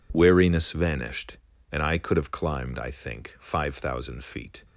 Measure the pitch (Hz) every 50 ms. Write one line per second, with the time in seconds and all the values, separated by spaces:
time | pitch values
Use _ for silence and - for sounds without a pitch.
0 | _ _ - 80 85 90 90 90 92 90 85 82 78 - - - 87 85 76 65
1 | 58 58 - - - - - - _ _ _ _ _ _ - 76 73 76 82 85
2 | - - - 85 73 - - - 87 80 76 67 62 64 62 60 57 62 64 -
3 | - 64 57 58 64 - - - - - - 82 73 73 71 - - 69 64 62
4 | 62 64 58 58 - - - 62 57 - - - - _ _